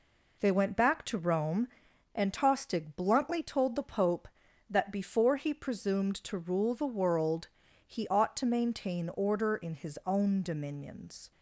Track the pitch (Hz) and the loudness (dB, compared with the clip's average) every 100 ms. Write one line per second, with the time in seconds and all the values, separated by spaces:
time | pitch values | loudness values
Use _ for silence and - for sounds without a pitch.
0 | _ _ _ _ 202 190 196 196 247 311 | _ _ _ _ 4 4 2 4 2 2
1 | - 202 170 165 156 180 247 - _ _ | -4 -2 0 0 0 0 -2 -6 _ _
2 | _ - 196 - 277 269 - 175 156 - | _ -2 -2 2 2 2 0 -4 -4 -4
3 | 185 240 294 339 - 277 262 233 - - | 2 2 2 -4 -2 0 0 0 -4 2
4 | 180 175 - _ _ _ _ 202 - 196 | 2 2 -6 _ _ _ _ 0 0 -8
5 | 190 233 233 277 311 294 - 214 196 196 | -2 2 4 2 -2 -4 -6 -4 -2 0
6 | 196 196 - 190 165 185 220 240 285 220 | 0 -4 -6 -8 -2 0 0 0 -4 0
7 | 185 165 160 165 - _ _ _ _ - | 2 2 0 -2 -6 _ _ _ _ -8
8 | 220 202 220 - 247 233 240 226 196 175 | 0 2 2 0 0 0 0 -2 -4 -4
9 | 196 - 202 208 220 214 165 160 156 147 | -4 -2 0 0 0 -2 -4 -8 -8 -8
10 | - 196 202 196 180 151 143 143 139 - | -2 0 2 0 -2 -4 -6 -8 -12 -14
11 | 170 - - _ | -16 -16 -18 _